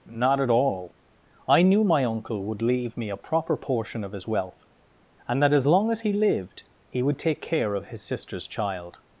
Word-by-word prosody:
"Not 125 +4 +1
at 135 -2 0
all. 115 -8 +1 0.5
I - - +6
knew 195 +4 +5
my 165 -9 +3
uncle 110 -3 -3
would 110 +1 -5
leave 120 0 -1
me 110 -4 -4
a 100 - -9
proper 160 0 0
portion 115 -5 -4
of 100 0 -9
his 100 0 -8
wealth, 95 -5 -4 0.6
and 140 - +1
that 145 0 +5
as 140 -2 +3
long 195 +8 +4
as 225 0 0
he 215 -2 0
lived 205 - 0 0.3
he 125 - -2
would 145 +1 0
take 160 -3 0
care 110 -11 -1
of 100 - -6
his - - -4
sister's - - -2
child." 95 -4 -5
125 Hz, 200 wpm, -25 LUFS, 105-155 Hz, 0.6 s, I